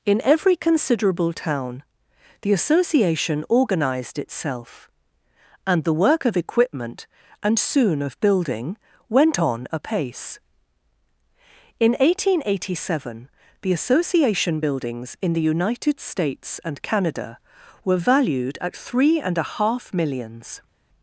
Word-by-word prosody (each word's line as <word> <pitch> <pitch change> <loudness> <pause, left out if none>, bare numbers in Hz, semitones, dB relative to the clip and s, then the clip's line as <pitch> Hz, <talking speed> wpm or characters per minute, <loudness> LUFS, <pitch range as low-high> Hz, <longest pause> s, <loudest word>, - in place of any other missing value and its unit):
In 205 0 +3
every 320 +7 +5
considerable 220 - +1
town 140 -6 -5 0.6
the 205 - -1
Association 200 - +2
organized 155 - +1
itself, 130 -4 -7 0.8
and 180 -4 +2
the 160 - +1
work 265 - +3
of 240 - +2
equipment, 150 - -1 0.4
and 215 +2 +3
soon 215 - +2
of 140 -3 -6
building, 180 - 0 0.3
went 295 +7 +5
on 125 -8 -1
apace. 150 - -5 1.4
In 230 +3 +4
eighteen 360 +4 +3
eighty 190 -3 -3
seven 125 -6 -5 0.3
the 185 -2 0
Association 250 - +2
buildings 125 -5 -4
in 175 -2 +1
the 160 -1 +1
United 230 - 0
States 155 -8 -4
and 155 -5 -7
Canada 165 - -2 0.4
were 185 -2 0
valued 145 - +2
at 180 - -5
three 290 +6 +2
and 180 - -2
a 160 - -4
half 220 0 -1
millions. 125 -9 -5
180 Hz, 115 wpm, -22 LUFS, 145-245 Hz, 1.4 s, every